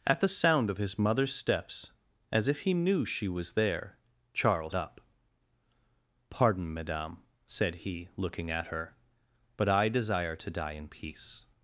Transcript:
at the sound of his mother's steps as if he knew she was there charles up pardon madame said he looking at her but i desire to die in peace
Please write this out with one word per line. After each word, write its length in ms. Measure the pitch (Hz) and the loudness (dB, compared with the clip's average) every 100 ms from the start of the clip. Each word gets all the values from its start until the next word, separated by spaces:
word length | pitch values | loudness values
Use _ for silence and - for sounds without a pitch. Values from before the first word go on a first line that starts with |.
at 140 | - - | 2 2
the 80 | 190 | 2
sound 440 | - 170 156 110 | 4 4 6 2
of 80 | 95 | 0
his 180 | 101 - | -2 2
mother's 360 | 104 117 135 | 2 4 0
steps 580 | - - 92 - - - _ _ _ _ | 0 0 0 -2 -10 -12 _ _ _ _
as 160 | 113 113 | 2 2
if 140 | 147 | 0
he 120 | 190 | 0
knew 320 | 175 175 196 | 2 2 2
she 220 | 113 - 98 | 0 -2 -2
was 260 | 87 87 | -2 -2
there 460 | - 107 85 - _ _ _ _ | 0 2 0 -6 _ _ _ _
charles 420 | - 120 87 80 | 0 2 0 -2
up 260 | 92 82 - _ _ _ _ _ _ _ _ _ _ _ _ _ | -4 -4 -12 _ _ _ _ _ _ _ _ _ _ _ _ _
pardon 460 | - 120 92 82 | 4 4 4 -4
madame 440 | 80 82 78 80 87 _ _ - | -6 -4 -4 -6 -12 _ _ -10
said 300 | - 95 85 | -2 -2 -2
he 340 | 101 87 87 - | -8 -8 -10 -4
looking 340 | 90 - 82 | -4 -4 -4
at 180 | 82 82 | -4 -4
her 280 | 80 82 _ _ _ _ _ _ - | -8 -8 _ _ _ _ _ _ 0
but 140 | 98 | 4
i 180 | 98 110 | 4 4
desire 480 | 123 110 92 85 80 | 0 0 -2 -2 -6
to 140 | - | -6
die 220 | 85 78 | -6 -6
in 160 | 76 76 | -8 -12
peace 580 | - 80 73 - - - _ | -12 -12 -10 -12 -12 -16 _